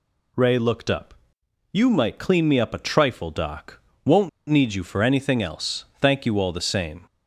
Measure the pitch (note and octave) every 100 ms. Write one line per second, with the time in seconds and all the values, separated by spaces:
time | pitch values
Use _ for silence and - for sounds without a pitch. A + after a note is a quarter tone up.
0 | _ _ _ - B2 B2 A#2 A2 - D#2+
1 | - - _ _ _ _ _ F3+ B3+ G3
2 | A2 - - F3+ D#3 C3+ A2 - - -
3 | C#3+ - E2 D#2+ D#2 D2 - - _ _
4 | - F3+ F#3+ _ - D3+ B2 G2 E2+ G2
5 | A#2+ C#3 C#3 B2+ F2+ D2+ - - - _
6 | C#3 C#3 B2 G2+ F#2 E2+ - G#2 E2 D#2
7 | _ _